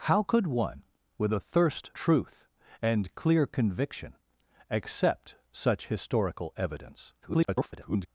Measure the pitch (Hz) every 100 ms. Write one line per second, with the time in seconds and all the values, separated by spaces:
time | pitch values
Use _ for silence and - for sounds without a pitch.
0 | - 185 208 233 185 120 98 67 - _
1 | _ - 104 104 - 170 170 - - -
2 | - 156 90 - _ _ - - 113 110
3 | 95 - 160 165 143 - 110 92 139 -
4 | - - _ _ _ _ - 110 - -
5 | 180 - - - _ - 131 104 - 107
6 | - 117 95 - 85 - 90 76 - -
7 | - _ - 160 131 92 - - - 101
8 | 90